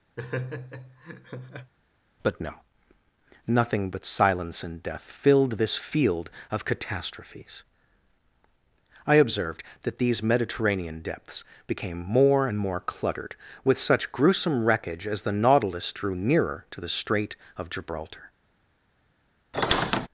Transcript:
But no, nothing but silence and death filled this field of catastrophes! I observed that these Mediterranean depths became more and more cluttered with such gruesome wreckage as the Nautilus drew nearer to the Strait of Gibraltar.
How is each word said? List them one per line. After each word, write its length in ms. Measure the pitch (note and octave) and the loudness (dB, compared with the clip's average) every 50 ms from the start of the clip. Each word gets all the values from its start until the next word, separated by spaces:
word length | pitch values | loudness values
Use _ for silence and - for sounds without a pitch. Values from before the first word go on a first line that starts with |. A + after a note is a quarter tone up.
| _ _ _ A#2+ B2 - C3 B2+ B2+ - D#3 - - - - A#2+ - - - _ - E3 - - - - C3+ B2+ B2+ - - B2+ - _ _ _ _ _ _ _ _ _ _ _ - | _ _ _ -14 -8 -6 -6 -6 -4 -6 -8 -10 -12 -14 -16 -16 -16 -20 -20 _ -20 -20 -20 -20 -16 -14 -14 -14 -14 -14 -16 -18 -18 _ _ _ _ _ _ _ _ _ _ _ -2
But 180 | A2 - - | -2 -2 -2
no, 120 | E2+ D2 - - _ _ _ _ _ _ _ _ _ _ _ _ _ _ - - _ | -10 -10 -10 -14 _ _ _ _ _ _ _ _ _ _ _ _ _ _ -20 -12 _
nothing 420 | - A#2 A#2+ A#2 - - G#2 G2 F#2+ | 0 2 2 2 2 0 -2 -2 -4
but 160 | F#2 F#2+ - | -6 -6 -4
silence 580 | - - - G2+ G2 F#2 F2+ F2 E2+ D#2+ - - | -4 2 4 4 4 4 2 -4 -6 -8 -8 -8
and 200 | F2 E2+ E2 - | -8 -10 -8 -8
death 200 | F2 D#2+ - - | -8 -8 -8 -12
filled 500 | - - - - C#3 C#3 C#3 C3+ C3 A2 | -18 -20 2 4 6 6 6 4 2 0
this 240 | F#2+ A2 G#2 - | -2 0 0 0
field 520 | - - - - D#3 C#3 G#2 E2+ E2 E2+ - - - - _ | -4 -6 -4 0 2 2 2 2 0 -4 -10 -16 -20 -10 _
of 140 | G#2+ A2 - | -6 -6 -2
catastrophes! 1000 | - A#2+ - - - G#2 F2+ - - - - - - - - - - - - - _ _ _ _ _ _ _ _ _ _ _ _ _ _ _ _ _ _ _ _ _ _ _ _ _ _ - - | -4 -4 -4 -4 -6 -6 -6 -6 -8 -10 -10 -18 -18 -18 -18 -16 -14 -16 -16 -16 _ _ _ _ _ _ _ _ _ _ _ _ _ _ _ _ _ _ _ _ _ _ _ _ _ _ -10 0
I 80 | - D3 | 6 6
observed 480 | D3+ C#3+ A2+ - G#2 F2 E2 D#2+ - - - - _ | 6 6 6 2 -2 -4 -4 -6 -8 -14 -20 -20 _
that 160 | - B2 - | -6 -6 -2
these 240 | - B2 B2 A#2 - | 0 2 2 2 2
Mediterranean 800 | G#2+ A2+ A#2 B2 A#2+ G#2 - - A2 G#2 G2+ F#2+ F2 E2 D#2+ D#2+ | 2 2 2 2 2 -2 -2 0 0 0 0 0 -4 -6 -8 -8
depths 420 | E2 E2+ E2 - _ - - - - _ - - _ | -8 -8 -8 -8 _ -12 -12 -12 -12 _ -20 -20 _
became 380 | - F2+ - - F#2+ E2+ E2+ F2 | -6 -6 -4 -4 -6 -6 -6 -6
more 420 | F#2 A2 B2 C#3 C#3 C#3 C#3 C3+ | 2 4 6 6 6 6 4 2
and 140 | B2+ G#2 G#2 | 0 0 -2
more 220 | G2+ F#2+ F2+ F2+ | -2 -2 -2 -4
cluttered 560 | - - - - - F#2 D#2+ - - - - _ - - - - _ | -6 -8 -6 -2 -2 -2 -2 -4 -8 -10 -14 _ -18 -20 -20 0 _
with 160 | C3 C3 - | 2 2 4
such 320 | - - C#3 B2 - - | 4 2 2 2 2 -6
gruesome 540 | - - C3+ F3+ F#3+ - - F3 D3 A#2+ A2 | 0 4 4 4 4 4 0 0 0 2 4
wreckage 420 | A2+ A2 G#2+ - - E2+ F2 G2 | 4 2 2 0 -8 -8 -8 -6
as 160 | G#2 G#2+ G2+ - | -6 -6 -2 -2
the 80 | A2 | -2
Nautilus 600 | G2+ G#2 A2+ B2 C#3 C#3 A2 F#2+ F2 F2 - - - | 0 4 6 6 6 6 4 0 -4 -4 -6 -6 -6
drew 220 | - - G2+ F#2 | -4 -4 -4 -2
nearer 480 | F2+ F#2+ A#2 D#3 E3+ A2 D#2 C#2+ D2+ - _ | -2 0 2 2 2 2 0 -4 -10 -12 _
to 100 | - - | -14 -12
the 80 | F2+ E2+ | -8 -4
Strait 480 | - - - - A2+ G#2+ G#2 G2+ - _ - - _ | -4 -4 -2 0 0 0 0 -4 -10 _ -18 -16 _
of 120 | - F2+ E2 | -10 -8 -8
Gibraltar. 560 | - F#2+ - - E2 D#2 D#2 - - - - - _ _ _ _ _ _ _ _ _ _ _ _ _ _ _ _ _ _ _ _ _ _ _ _ - - - - - - - - - - - - | -8 -10 -8 -8 -8 -8 -8 -10 -14 -20 -20 -20 _ _ _ _ _ _ _ _ _ _ _ _ _ _ _ _ _ _ _ _ _ _ _ _ -4 -2 2 2 2 2 2 0 -2 -4 -2 -6